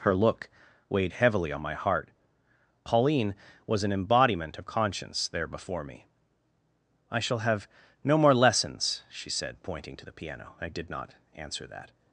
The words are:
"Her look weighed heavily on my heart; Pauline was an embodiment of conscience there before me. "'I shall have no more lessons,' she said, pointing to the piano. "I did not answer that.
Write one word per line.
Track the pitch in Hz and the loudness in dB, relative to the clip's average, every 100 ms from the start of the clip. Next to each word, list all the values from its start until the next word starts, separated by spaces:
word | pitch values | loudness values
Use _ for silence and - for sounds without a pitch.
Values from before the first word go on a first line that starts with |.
"Her | 104 | 2
look | 95 110 - - _ - _ _ | 4 2 0 -12 _ -20 _ _
weighed | 98 92 | -2 -2
heavily | - 123 104 80 | 2 4 4 -2
on | 71 | -4
my | 76 | -6
heart; | 76 101 85 - _ _ _ _ _ _ _ | -2 0 0 -4 _ _ _ _ _ _ _
Pauline | - 117 135 151 104 98 - - - | 0 2 4 2 0 -4 -16 -18 -4
was | 107 | 0
an | 101 | 0
embodiment | 98 95 120 131 92 78 - | -2 4 6 6 2 -4 -10
of | |
conscience | - 113 107 92 - - - | -6 -2 -2 -2 -10 -8 -6
there | 87 | -4
before | 80 73 - 87 | -6 -8 -8 -8
me. | 71 62 _ _ _ _ _ _ _ _ _ _ _ | -8 -14 _ _ _ _ _ _ _ _ _ _ _
"'I | 117 | -4
shall | - 117 | -2 0
have | 113 107 - _ _ _ | 2 0 -2 _ _ _
no | 131 156 | 2 6
more | 151 | 6
lessons,' | 120 123 - - 64 - - _ | 8 6 6 -2 -4 -6 -6 _
she | - - | -16 -8
said, | - 71 62 | -6 -6 -8
pointing | - 80 76 69 | -10 -10 -10 -16
to | |
the | - | -18
piano. | - 80 64 - - | -14 -12 -12 -16 -12
"I | 87 | -10
did | 82 82 | -8 -8
not | 67 64 _ _ | -10 -10 _ _
answer | - 73 - 60 | -16 -12 -10 -10
that. | 50 50 _ _ | -14 -16 _ _